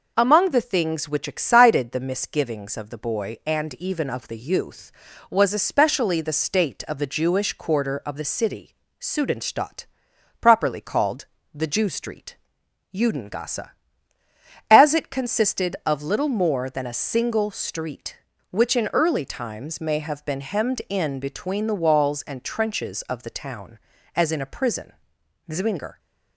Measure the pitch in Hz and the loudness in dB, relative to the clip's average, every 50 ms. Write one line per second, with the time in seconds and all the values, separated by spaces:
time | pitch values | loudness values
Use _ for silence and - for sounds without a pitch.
0 | _ _ _ - 240 247 285 339 381 370 277 254 - - - 180 160 160 160 156 | _ _ _ 0 4 6 6 6 6 4 2 0 0 2 0 0 0 0 -2 -4
1 | - 147 147 143 - - - - - - 233 240 247 240 185 143 120 117 - 127 | -4 -4 -4 -4 -4 -6 -8 -8 -2 4 8 8 8 8 8 4 -2 -2 -4 -4
2 | 131 131 127 - - - - 151 135 117 113 104 101 101 - 123 104 110 117 107 | -4 -4 -6 -6 -8 -4 -2 -2 -2 -2 -4 -8 -8 -10 -10 -10 -10 -10 -12 -8
3 | - 117 113 107 98 107 113 - _ 156 156 156 151 151 - - 180 190 185 160 | -4 -4 -4 -2 -4 -6 -8 -8 _ -4 -2 -2 -2 -6 -8 -8 -6 -6 -4 -4
4 | 151 135 120 127 - - 117 110 117 143 185 170 107 71 - - - - _ - | -4 -4 -4 -8 -8 -10 -12 -10 -4 0 0 0 0 -2 -10 -18 -20 -20 _ -20
5 | - - - - - _ 180 190 202 180 202 208 - - - 277 302 302 - - | -20 -20 -20 -20 -16 _ 2 2 2 2 2 -4 -4 0 4 4 4 4 4 0
6 | 247 190 175 160 151 156 151 - - - - 185 175 139 - _ - - 151 135 | 0 0 0 0 -2 -2 -4 -4 -4 0 2 2 2 2 -2 _ -8 -8 -4 -4
7 | 147 139 - 151 160 170 175 196 208 - - _ - - 156 143 135 135 135 139 | -4 -4 -2 0 0 2 2 0 0 -2 -6 _ -2 0 0 2 2 -2 -4 -4
8 | _ 147 139 143 151 - - - 233 202 131 101 87 _ _ _ _ _ _ _ | _ -8 -6 -6 -6 -6 -2 -2 -2 -2 -2 -6 -12 _ _ _ _ _ _ _
9 | - - - - 269 - - 113 - - - - 104 - _ - - _ _ _ | -10 -6 -2 -2 0 -2 -2 -4 -4 -6 -4 -4 -6 -6 _ -18 -18 _ _ _
10 | _ _ _ _ _ _ _ _ - 233 226 - 147 135 98 101 _ - - 123 | _ _ _ _ _ _ _ _ 6 6 6 6 4 -2 -2 -4 _ -2 0 2
11 | 107 101 110 135 - _ _ _ _ _ - 147 156 147 - 214 220 190 - - | 2 2 -2 -6 -12 _ _ _ _ _ -4 -4 -4 -2 0 0 0 0 -2 -6
12 | - 110 - - _ - - _ _ _ _ _ _ _ _ _ _ _ - 185 | -10 -10 -12 -12 _ -20 -20 _ _ _ _ _ _ _ _ _ _ _ -2 0
13 | 233 233 170 139 101 104 - 82 80 - - - - - _ _ _ _ _ _ | 0 2 2 -2 -6 -6 -8 -10 -8 -8 -8 -10 -10 -12 _ _ _ _ _ _
14 | _ _ _ _ _ _ _ _ _ - - - _ _ 214 240 294 294 277 330 | _ _ _ _ _ _ _ _ _ -20 -20 -20 _ _ 10 10 10 8 6 -2
15 | - _ - 262 247 233 - - 214 - - - 185 180 175 - _ 156 151 143 | -2 _ -4 -4 -4 -2 0 2 0 0 2 -2 -4 -4 -4 -4 _ -2 -2 0
16 | 147 151 196 240 294 294 254 208 185 165 143 123 127 131 - 139 127 123 120 - | 0 -2 0 0 0 0 0 2 2 2 2 0 -2 -4 -4 -6 -6 -4 -6 -6
17 | - - - 233 233 240 220 220 208 208 - - - - - 165 160 165 135 - | -8 -2 0 0 0 2 0 0 -2 -2 -4 -8 -10 -6 -6 -6 -6 -6 -8 -10
18 | _ - - _ _ _ _ _ _ _ - 190 240 233 - 247 220 214 - 262 | _ -16 -16 _ _ _ _ _ _ _ 2 2 2 4 4 0 0 2 2 2
19 | 302 349 294 185 139 - - - 123 113 107 107 123 156 - - 160 160 151 151 | 4 4 2 0 -2 -4 -6 -8 -6 -6 -6 -8 -8 -8 -8 -4 -2 -2 -2 -2
20 | 151 160 147 139 _ - 139 135 139 - - 208 226 247 262 - - _ 196 196 | -2 -4 -6 -6 _ -6 -4 -4 -6 -4 -2 -2 0 0 -2 -4 -6 _ -2 -2
21 | 170 147 139 131 127 139 _ - - 180 196 202 214 220 214 185 165 160 151 151 | -2 -2 -2 -4 -6 -6 _ -6 -6 -4 -2 -2 -2 -2 -2 0 2 4 4 4
22 | 147 143 147 143 - - 139 127 _ - - - 220 220 208 - 120 104 95 - | 4 2 0 -4 -8 -10 -10 -8 _ -8 -2 -2 -2 -2 -2 -4 -6 -6 -6 -8
23 | - - 127 120 - - _ - - 139 123 107 98 - - - _ _ _ _ | -6 -6 -8 -6 -6 -12 _ -10 -10 -10 -10 -10 -12 -16 -18 -20 _ _ _ _
24 | _ _ _ 175 170 147 160 143 135 - - - 269 247 - - - - _ _ | _ _ _ 0 0 0 0 -4 -4 -6 -4 -2 -2 0 0 -2 -10 -14 _ _
25 | _ _ _ _ _ _ _ _ _ - 156 170 190 220 208 151 - 78 - _ | _ _ _ _ _ _ _ _ _ -8 -6 -2 -2 -2 -2 -2 -6 -10 -14 _
26 | _ _ _ _ _ _ _ | _ _ _ _ _ _ _